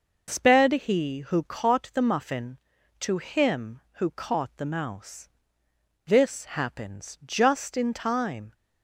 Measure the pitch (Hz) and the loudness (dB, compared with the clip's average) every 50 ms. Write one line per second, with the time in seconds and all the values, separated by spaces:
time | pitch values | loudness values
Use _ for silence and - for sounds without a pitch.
0 | _ _ _ _ _ - - - - 254 254 262 269 269 294 277 - - 202 175 | _ _ _ _ _ -10 -10 4 6 8 8 8 8 6 2 0 -2 -2 0 0
1 | 151 143 135 139 143 - 180 170 151 _ - - - 233 240 254 - - _ 262 | 0 -2 -6 -8 -6 0 -2 -2 0 _ -8 -2 2 2 2 2 -2 -4 _ 0
2 | 247 240 196 147 - - 139 123 120 123 127 - _ _ _ _ _ _ _ _ | 2 2 2 0 -2 -6 -6 -6 -6 -10 -12 -16 _ _ _ _ _ _ _ _
3 | - - 190 175 - - - 311 294 254 170 123 113 110 117 131 _ _ _ - | -4 -2 -2 -2 -4 -4 0 2 2 2 2 -2 -4 -10 -12 -16 _ _ _ -4
4 | 190 160 _ - - - - 165 135 - _ - 143 147 156 165 156 123 101 101 | -4 -4 _ -6 -6 -2 -2 -2 -2 -4 _ -8 -6 -4 -4 -4 -6 -6 -8 -12
5 | - - - - - _ _ _ _ _ _ _ _ _ _ _ _ _ _ _ | -14 -18 -20 -20 -20 _ _ _ _ _ _ _ _ _ _ _ _ _ _ _
6 | _ - 196 254 277 - - - - - - 156 135 120 _ - 110 98 98 - | _ 4 4 4 4 4 -2 -14 -14 -10 -6 -4 -4 -4 _ -10 -10 -10 -10 -14
7 | - - - _ 143 135 - - 226 262 277 - - - - 254 240 240 226 - | -14 -16 -20 _ -14 -8 0 2 4 4 2 0 -6 -6 -4 -2 -2 -2 -4 -4
8 | - 226 233 254 247 202 135 110 104 110 _ _ _ _ _ _ | -4 -2 -2 -2 -2 -4 -6 -8 -12 -14 _ _ _ _ _ _